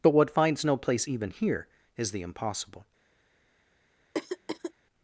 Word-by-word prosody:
But 160 - +9
what 150 0 +7
finds 155 -1 +4
no 140 -2 +5
place 120 +1 +1
even 115 -8 -3
here 95 - -1 0.3
is 115 -4 -1
the 105 -3 -5
impossible. 95 +4 -6
120 Hz, 120 wpm, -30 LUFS, 105-150 Hz, 0.3 s, But